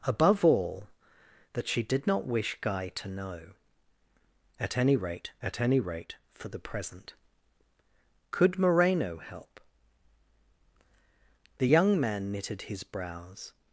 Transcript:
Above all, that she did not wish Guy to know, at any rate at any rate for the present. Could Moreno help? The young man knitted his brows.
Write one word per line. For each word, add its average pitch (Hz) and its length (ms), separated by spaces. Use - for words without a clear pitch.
Above 170 400
all, 95 440
that - 140
she - 160
did 135 240
not 196 180
wish 117 340
Guy 95 300
to - 180
know, 95 460
at - 180
any 131 180
rate 90 360
at - 180
any 127 180
rate 87 380
for - 180
the 101 120
present. - 540
Could 185 280
Moreno 175 600
help? - 420
The 131 100
young 180 340
man 104 320
knitted 101 300
his 98 220
brows. 90 680